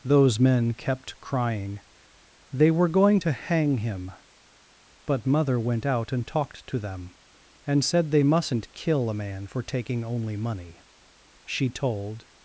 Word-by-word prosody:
Those 135 -4 +5
men 125 -2 +4
kept 130 +3 -6
crying 110 -6 -3 0.7
they 155 +4 +6
were 175 +2 +3
going 195 +3 +5
to 170 -3 -1
hang 150 -1 0
him; 95 -4 -6 0.9
but 135 -4 -2
mother 135 -3 +2
went 115 0 -2
out 120 -5 -1
and 125 -3 -2
talked 150 +2 -4
to 130 - -3
them, 95 -4 -10 0.5
and 140 -1 +3
said 170 +2 +2
they 150 -2 +5
mustn't 145 -7 +1
kill 140 -8 -1
a - - -3
man 100 -1 -7
for 120 +5 -6
taking 120 -2 -4
only 115 -2 -4
money. 95 -7 -7 0.6
She 135 - -1
told 110 -4 -5
125 Hz, 150 wpm, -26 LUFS, 110-145 Hz, 0.9 s, they